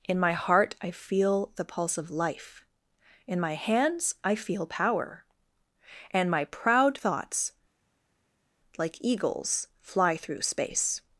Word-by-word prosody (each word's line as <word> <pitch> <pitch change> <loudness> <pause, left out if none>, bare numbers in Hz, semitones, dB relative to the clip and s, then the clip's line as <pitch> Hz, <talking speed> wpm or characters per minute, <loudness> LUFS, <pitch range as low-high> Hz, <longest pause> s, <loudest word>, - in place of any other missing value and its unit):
In 185 -1 +1
my 175 -1 +4
heart 180 +3 +4
I 180 -3 -5
feel 195 +2 0
the 180 - -5
pulse 175 0 -2
of 165 -1 -7
life; 160 -1 -5 0.6
in 180 - -2
my 165 -2 -1
hands 270 - +1
I 190 +2 +2
feel 215 - -3
power, - - -2 0.9
and 185 -2 +2
my 150 -3 +2
proud 260 - +4
thoughts, - - -1 1.2
like 165 -1 -4
eagles, 480 - 0
fly 180 -4 +2
through - - -9
space. - - +1
185 Hz, 130 wpm, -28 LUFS, 170-225 Hz, 1.2 s, my